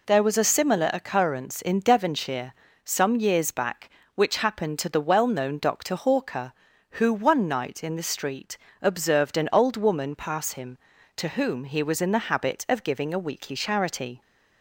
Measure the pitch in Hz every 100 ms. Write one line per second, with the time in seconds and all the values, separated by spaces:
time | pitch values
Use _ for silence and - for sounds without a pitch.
0 | - 208 214 208 214 - 302 196 160 180
1 | - 196 175 131 131 - 180 196 214 240
2 | 185 147 - 131 127 _ _ _ - -
3 | 190 240 214 175 156 - 120 - - _
4 | _ - 202 - 220 - 156 151 170 156
5 | 147 190 247 185 135 147 151 - - 180
6 | 262 269 262 131 127 _ _ _ _ -
7 | 226 214 240 311 175 131 127 - 160 160
8 | 165 - 147 135 - - _ _ 196 180
9 | 165 147 143 165 156 202 254 226 214 165
10 | 139 147 - 156 - - 127 127 _ _
11 | _ - 165 220 269 127 135 151 147 160
12 | 180 220 - 151 135 - - 254 - 139
13 | 147 180 165 - - 135 - 208 180 -
14 | 127 123 _ _ _ _